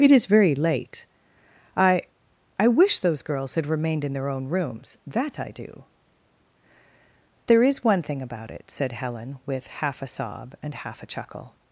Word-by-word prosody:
It 285 0 +9
is 260 -5 +9
very 200 -7 +6
late. 155 -2 -1 0.7
I 185 -1 +5 0.6
I 215 - +6
wish 350 - +6
those 165 -6 0
girls 135 -3 -2
had 160 -3 -1
remained 155 -1 -1
in 140 -1 -3
their 135 0 -3
own 135 -1 -5
rooms, 155 -10 -4
that 260 +6 -3
I - - -6
do!" - - -13 1.6
"There 230 0 +7
is 270 0 +3
one 205 -6 +4
thing 145 -2 -6
about 120 -3 -10
it," - - -11
said 135 -3 -2
Helen, 125 +2 -7
with 135 -2 -5
half 140 -3 -4
a 135 - -6
sob 125 +1 -5
and 150 0 -6
half - - -10
a - - -11
chuckle. - - -10
150 Hz, 175 wpm, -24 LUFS, 135-195 Hz, 1.6 s, It